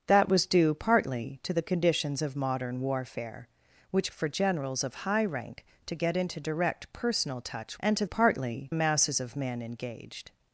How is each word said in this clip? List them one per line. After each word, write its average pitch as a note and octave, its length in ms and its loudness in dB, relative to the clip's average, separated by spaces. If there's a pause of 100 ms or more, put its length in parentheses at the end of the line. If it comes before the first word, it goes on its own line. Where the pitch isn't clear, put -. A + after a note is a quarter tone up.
That G3 220 6
was F#3 160 4
due D#3+ 280 6
partly C3+ 680 0
to F3+ 100 -6
the E3 80 2
conditions D#3+ 600 0
of C#3 140 -4
modern B2+ 460 -2
warfare, A#2+ 680 -4 (440)
which F#3 220 0
for - 180 -2
generals C#3+ 560 0
of C3 100 -4
high G#3+ 320 0
rank C#3+ 400 -6 (200)
to E3+ 100 -4
get E3 200 0
into F3+ 240 -2
direct D#3 540 -2
personal D3 480 -2
touch - 380 -10
and G#3+ 160 2
to G#3+ 80 0
partly C3+ 680 0
masses D#3 480 2
of B2 140 -6
men B2+ 260 -4
engaged. A#2 680 -10 (240)